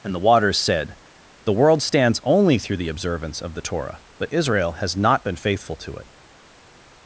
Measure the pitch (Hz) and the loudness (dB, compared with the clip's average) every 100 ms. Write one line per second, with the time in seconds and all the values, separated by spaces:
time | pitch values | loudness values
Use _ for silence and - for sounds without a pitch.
0 | 104 90 101 117 104 92 - 85 73 - | -6 0 4 6 4 0 0 -2 -4 -12
1 | - - - - - 101 151 160 - 151 | -20 -20 -20 -8 -2 2 4 4 2 2
2 | 120 113 127 180 196 123 - 95 82 78 | 2 0 2 4 4 2 0 -4 -4 -4
3 | 92 85 78 78 87 82 - 85 65 - | -4 -4 -8 -10 -10 -10 -8 -6 -8 -12
4 | - - 98 160 147 104 85 82 95 92 | -20 -10 -4 -2 0 0 0 -2 -6 0
5 | 107 135 - 87 107 98 - 82 - - | 2 2 -2 -4 -2 -2 -4 -12 -10 -14
6 | - - - - - - - - - - | -16 -20 -20 -20 -20 -20 -20 -20 -20 -20